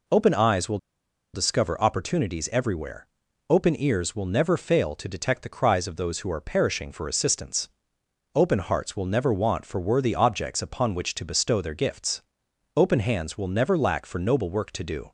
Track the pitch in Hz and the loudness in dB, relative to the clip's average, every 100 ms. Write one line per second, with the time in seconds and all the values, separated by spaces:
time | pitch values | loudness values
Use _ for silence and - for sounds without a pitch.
0 | _ 202 214 117 113 95 87 104 _ _ | _ 4 4 4 4 2 0 -6 _ _
1 | _ _ _ - - - 107 82 107 - | _ _ _ -4 -2 0 0 2 2 2
2 | - 175 104 82 - 120 123 85 69 - | -2 -2 0 -4 -2 -2 0 -4 -6 -12
3 | - _ _ _ _ 175 175 151 143 98 | -18 _ _ _ _ 4 4 2 2 2
4 | 85 107 92 107 160 170 - 165 82 76 | 0 -4 0 2 2 0 2 2 2 -4
5 | - 90 - 127 - - 127 92 90 82 | -8 -6 -2 -2 -6 0 2 2 0 -4
6 | 87 82 98 78 - - 123 - 71 - | -4 -4 -4 -6 -2 0 0 -2 -8 -8
7 | 73 - 175 - - - - _ _ _ | -6 -2 -2 -2 -4 -8 -8 _ _ _
8 | _ _ _ 143 175 113 85 90 - - | _ _ _ 2 4 2 0 -2 -2 -6
9 | 92 107 135 95 110 85 - 101 87 131 | -2 0 0 0 0 -2 -4 -4 0 0
10 | 127 80 117 98 73 - 95 - 120 87 | 0 2 2 2 -6 -6 -8 -2 -2 -2
11 | - - 87 78 - 110 80 76 135 - | -4 -6 -4 -2 0 0 0 -4 -4 -4
12 | - - _ _ _ _ _ - 190 151 | -8 -8 _ _ _ _ _ 2 4 4
13 | 101 104 78 - 92 98 143 180 113 76 | 2 -2 -4 -6 -2 0 2 2 2 0
14 | - 90 92 135 90 101 101 - 85 76 | -4 -4 0 0 0 -2 -4 -8 -6 -6
15 | - | -6